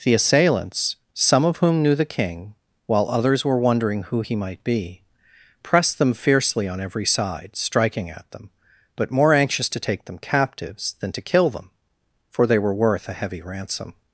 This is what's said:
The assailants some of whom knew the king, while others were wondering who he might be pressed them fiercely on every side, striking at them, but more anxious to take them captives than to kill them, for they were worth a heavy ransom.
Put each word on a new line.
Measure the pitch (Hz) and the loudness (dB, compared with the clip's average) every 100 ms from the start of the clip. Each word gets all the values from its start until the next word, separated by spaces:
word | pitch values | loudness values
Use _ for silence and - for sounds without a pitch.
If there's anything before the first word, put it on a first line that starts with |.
The | 127 | 2
assailants | 113 - 143 175 110 92 - - - _ | 2 4 4 4 2 -4 -6 -6 -8 _
some | - - 135 | -4 2 4
of | 160 165 | 2 2
whom | 170 165 | 2 4
knew | 147 | 2
the | 143 151 | 2 0
king, | - 92 85 101 - _ _ - | -2 -4 -6 -14 -18 _ _ 0
while | 107 104 | 0 2
others | 120 123 135 | 0 2 0
were | 143 127 | 0 2
wondering | 120 117 113 104 | 2 2 0 -4
who | 90 120 | -4 -4
he | 107 | -2
might | 113 95 92 | -4 -6 -6
be | - 117 87 92 _ _ _ _ _ _ | -4 -2 -4 -12 _ _ _ _ _ _
pressed | - 170 170 - | 2 2 2 0
them | 131 | 0
fiercely | 117 - 139 - 117 98 | 2 2 2 2 -4 -4
on | 92 | -4
every | 98 113 | -6 -4
side, | 101 - 101 78 82 | -2 -2 -2 -6 -10
striking | - - 120 113 - 87 | -10 -2 2 2 -2 -8
at | 73 - | -12 -16
them, | - - _ _ _ _ - | -18 -18 _ _ _ _ -4
but | 117 | -2
more | 131 151 | 2 4
anxious | 147 139 - - | 4 2 -2 -4
to | 123 | -4
take | - 98 - | -4 -4 -6
them | 92 | -16
captives | - 139 135 - 78 101 - - | -2 0 0 -4 -12 -8 -12 -8
than | 98 | -8
to | 92 - | -8 0
kill | 175 170 | 2 2
them, | 107 92 _ _ _ _ _ _ | 0 -14 _ _ _ _ _ _
for | - 117 | 0 4
they | 110 | 4
were | 101 | 2
worth | 98 113 95 - | 2 2 0 -4
a | |
heavy | 92 98 92 | -8 -6 -6
ransom. | 87 95 92 - 101 - _ | -10 -10 -8 -10 -10 -14 _